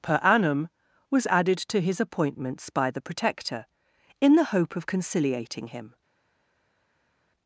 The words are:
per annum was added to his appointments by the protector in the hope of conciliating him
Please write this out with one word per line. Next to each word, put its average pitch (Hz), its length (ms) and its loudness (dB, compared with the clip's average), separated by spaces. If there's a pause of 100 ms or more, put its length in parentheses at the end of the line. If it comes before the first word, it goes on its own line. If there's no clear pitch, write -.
per 151 220 0
annum 170 460 4 (400)
was 262 180 2
added 180 300 2
to 202 240 -2
his 180 180 -2
appointments 143 680 -4
by 131 220 0
the 131 100 -8
protector - 640 -6 (540)
in 285 160 6
the 330 100 4
hope 180 300 -2
of 170 100 -8
conciliating 131 840 -4
him 117 280 -16 (1500)